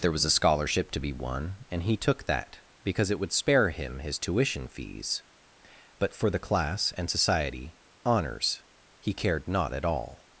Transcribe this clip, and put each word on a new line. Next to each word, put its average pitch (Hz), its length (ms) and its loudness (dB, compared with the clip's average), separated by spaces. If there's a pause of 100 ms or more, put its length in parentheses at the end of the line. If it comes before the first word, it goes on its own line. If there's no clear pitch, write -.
There 87 100 4
was 76 140 0
a 76 60 2
scholarship 76 600 2
to - 80 -4
be 71 140 -2
won, 65 560 -6
and 87 140 -4
he 107 120 2
took - 300 0
that, - 340 -2 (240)
because 98 280 0
it 101 80 0
would 92 120 -2
spare 131 380 4
him 67 300 -6
his 73 180 -4
tuition 92 500 0
fees; 52 540 -8 (800)
but - 160 0
for - 160 2
the 92 80 0
class 87 540 0
and 85 140 -4
society 69 680 0 (260)
"honors" 85 600 0 (360)
he 104 140 0
cared 85 340 0
not 87 260 2
at 69 120 -2
all. 67 400 -2 (160)